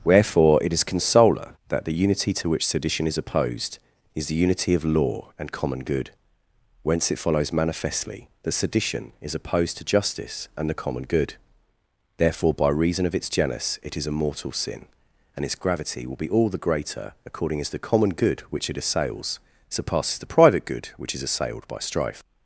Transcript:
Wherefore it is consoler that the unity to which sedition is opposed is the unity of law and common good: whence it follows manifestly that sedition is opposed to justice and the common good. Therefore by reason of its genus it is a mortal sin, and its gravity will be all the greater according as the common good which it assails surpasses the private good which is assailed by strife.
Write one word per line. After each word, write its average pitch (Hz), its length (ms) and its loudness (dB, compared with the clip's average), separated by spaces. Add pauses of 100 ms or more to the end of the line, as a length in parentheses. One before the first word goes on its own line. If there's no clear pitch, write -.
Wherefore 82 600 6
it 82 100 0
is 82 100 2
consoler 95 640 4 (200)
that - 160 -4
the 82 80 -2
unity 95 400 0
to - 160 -2
which 80 160 0
sedition 78 400 0
is 78 140 0
opposed 62 580 -2 (380)
is 76 120 -4
the 78 80 -2
unity 90 380 2
of 80 100 2
law 78 540 0
and 76 140 -8
common 65 320 -4
good: 67 260 -4 (720)
whence 82 300 0
it 71 80 -2
follows 76 340 0
manifestly - 720 -2 (140)
that - 120 -2
sedition - 680 -2
is 76 140 -8
opposed 87 420 -2
to - 60 -12
justice - 760 -2
and 78 100 -2
the 78 140 -4
common 64 220 -4
good. 76 320 0 (840)
Therefore 80 380 2
by 71 140 2
reason 85 360 2
of 85 80 -2
its - 160 -2
genus 65 540 -2
it 73 120 -10
is 73 120 -4
a 76 40 -4
mortal 73 400 -2
sin, - 360 -6 (480)
and 71 100 -4
its 69 80 -6
gravity 76 540 -4
will 65 80 -8
be - 160 -6
all 110 180 4
the 90 160 -6
greater 73 480 -2 (100)
according 76 380 -4
as 71 80 -4
the 78 80 -6
common 107 320 2
good 85 300 0 (100)
which - 220 -6
it 76 60 -6
assails - 640 -4 (300)
surpasses - 480 -2
the - 80 -10
private 139 400 6
good - 320 -6
which - 160 -8
is 65 80 -8
assailed 60 460 -4
by 53 100 -10
strife. - 460 -4 (220)